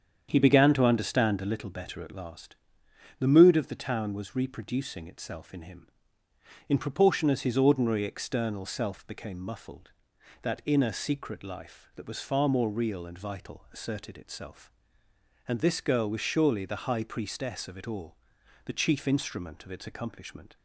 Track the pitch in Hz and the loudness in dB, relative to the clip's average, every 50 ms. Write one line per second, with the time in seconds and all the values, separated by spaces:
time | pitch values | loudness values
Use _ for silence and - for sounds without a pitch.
0 | _ _ _ _ _ - - 139 120 131 139 135 139 147 143 135 127 120 120 110 | _ _ _ _ _ 0 2 6 6 8 8 8 8 6 6 6 4 4 4 2
1 | 104 - - 131 117 107 104 95 98 101 110 107 - 98 87 92 87 - - 90 | 0 -2 0 2 2 2 0 -2 -2 -4 -4 -4 -6 -10 -10 -10 -10 -10 -10 -12
2 | 85 - - 95 90 85 82 - - - - _ _ _ _ _ _ _ _ _ | -12 -12 -10 -12 -12 -12 -14 -16 -20 -20 -20 _ _ _ _ _ _ _ _ _
3 | - - - _ 135 135 143 160 175 180 156 156 143 - 120 - - - 127 113 | -20 -20 -6 _ 2 8 10 12 12 12 10 6 0 -2 -8 -8 -4 -4 -4 -2
4 | 107 104 101 101 101 - - 131 131 127 - - 104 - 123 131 135 - - 85 | -2 -4 -4 -6 -8 -6 -4 -4 -4 -4 -6 -10 -8 -4 -4 -4 -4 -6 -10 -10
5 | 82 87 - - - - 85 80 76 - - 87 82 87 90 82 85 _ _ _ | -12 -12 -14 -14 -12 -10 -10 -12 -12 -12 -14 -14 -12 -14 -16 -18 -20 _ _ _
6 | _ _ _ _ _ _ _ _ _ - - - _ _ 143 139 - 143 135 - | _ _ _ _ _ _ _ _ _ -20 -20 -20 _ _ -2 0 0 -4 2 4
7 | 196 190 - - 160 147 139 - - 131 110 135 131 139 143 139 120 113 110 104 | 4 4 4 4 2 2 2 2 0 0 2 6 6 6 6 4 2 0 2 0
8 | 101 101 - - - - - 120 117 113 104 98 95 - - - 120 104 95 - | -2 -4 -6 -8 -6 -4 -2 -2 -2 -2 -4 -6 -8 -8 -4 -4 -4 -4 -4 -8
9 | - - 104 - - 110 92 90 92 101 113 - - - 73 78 - - _ _ | -14 -16 -14 -12 -10 -10 -8 -8 -8 -8 -10 -10 -12 -16 -16 -16 -20 -20 _ _
10 | _ _ _ _ _ - - _ - 120 110 - _ 143 147 143 131 113 98 - | _ _ _ _ _ -20 -20 _ -6 -6 -6 -4 _ 2 4 4 4 2 0 -4
11 | - - 143 139 - - 107 - - 98 92 85 82 - - - - _ _ - | -2 -4 -4 -4 -4 -12 -10 -10 -10 -10 -10 -10 -12 -16 -20 -20 -20 _ _ -16
12 | - - 113 - - - 139 139 147 143 131 127 120 107 104 113 120 110 101 90 | -12 -10 -10 -10 -6 -2 0 2 2 2 2 2 0 0 0 -2 -2 -2 -2 -6
13 | 87 87 87 90 101 101 98 95 - - 78 - - - - - - - 107 104 | -8 -10 -12 -10 -8 -8 -8 -8 -12 -16 -18 -18 -20 -18 -16 -12 -8 -8 -8 -8
14 | - - - - - - - - - 73 - - - _ _ _ _ _ _ _ | -10 -14 -16 -18 -16 -16 -14 -14 -14 -14 -16 -20 -20 _ _ _ _ _ _ _
15 | _ _ _ _ _ _ _ _ _ - 120 110 151 175 170 - _ - 131 120 | _ _ _ _ _ _ _ _ _ -6 -4 0 0 0 -2 0 _ 0 0 0
16 | 113 104 107 107 - - - 156 160 147 117 101 95 90 104 98 - - 123 113 | 0 -2 -4 -4 -4 -2 0 2 2 2 2 0 -4 -6 -8 -6 -4 -4 -4 -4
17 | 107 - - 120 107 - - - 135 127 92 - - - 90 95 - 113 110 98 | -4 -6 -6 -8 -6 -6 -8 -8 -8 -8 -8 -10 -12 -12 -12 -12 -10 -8 -8 -8
18 | 82 78 - _ _ _ _ _ _ _ _ _ _ - - - - - 151 139 | -10 -12 -18 _ _ _ _ _ _ _ _ _ _ -10 -6 -2 0 0 0 0
19 | - 139 135 139 - - - 104 90 82 78 - - 95 92 87 - - - - | 0 0 0 0 -2 -6 -10 -10 -10 -10 -14 -16 -14 -14 -12 -12 -12 -14 -10 -10
20 | 120 113 - - 95 - - 80 - - - _ | -10 -10 -10 -14 -18 -16 -16 -18 -20 -20 -20 _